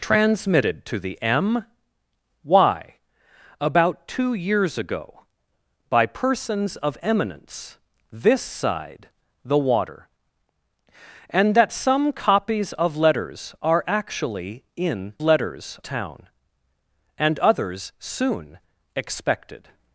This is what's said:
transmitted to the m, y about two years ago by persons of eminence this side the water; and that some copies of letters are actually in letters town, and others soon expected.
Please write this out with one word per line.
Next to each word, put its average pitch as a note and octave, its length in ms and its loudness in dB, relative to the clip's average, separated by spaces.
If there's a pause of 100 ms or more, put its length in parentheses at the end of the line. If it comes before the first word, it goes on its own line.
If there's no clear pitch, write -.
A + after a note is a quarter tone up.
transmitted G3 840 2
to A2 140 -6
the F#2 220 -8
m, F#3+ 440 0 (800)
y C#3+ 520 4 (640)
about D3+ 460 2
two B3+ 260 -2
years G3 440 0
ago F2 440 -8 (680)
by A#2 160 4
persons G#3+ 720 -2
of D3 240 -4
eminence D3+ 760 -4 (340)
this F3+ 300 2
side D#2 680 -6 (380)
the C#3 140 2
water; G2+ 500 0 (1200)
and G3+ 260 2
that A3+ 160 6
some C#4 400 0
copies G#3 640 0
of D#3+ 240 -2
letters C3 600 0
are E3 280 2
actually A#2+ 760 -4 (120)
in G#2+ 460 -2
letters B2 600 0
town, G2 460 -8 (880)
and D#3 220 0
others G#2+ 580 0
soon F#2+ 600 -6 (360)
expected. - 760 -6 (240)